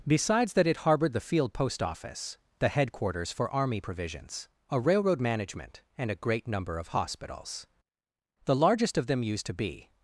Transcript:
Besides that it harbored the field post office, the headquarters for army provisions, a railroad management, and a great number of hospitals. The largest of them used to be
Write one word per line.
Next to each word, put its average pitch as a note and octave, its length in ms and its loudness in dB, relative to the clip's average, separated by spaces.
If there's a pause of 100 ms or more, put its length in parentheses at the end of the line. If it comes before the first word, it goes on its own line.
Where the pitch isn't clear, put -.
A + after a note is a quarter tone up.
Besides G#3+ 460 2
that F3+ 120 6
it E3 120 2
harbored D#3 360 4
the A#2 60 0
field C#3+ 340 0
post - 300 -2
office, - 560 -8 (180)
the B2 120 2
headquarters G2 640 -2
for - 200 -4
army C3 300 -2
provisions, E2 680 -8 (220)
a C3+ 100 0
railroad F3+ 400 2
management, A2 640 -4 (160)
and A#2+ 120 -4
a G2 60 -2
great A2+ 320 -2
number F2+ 300 -4
of E2+ 120 -8
hospitals. - 800 -6 (800)
The C3+ 100 4
largest G3+ 420 4
of B2+ 100 0
them B2+ 160 2
used G#2+ 240 -2
to F#2+ 60 -6
be F#2 360 -6 (140)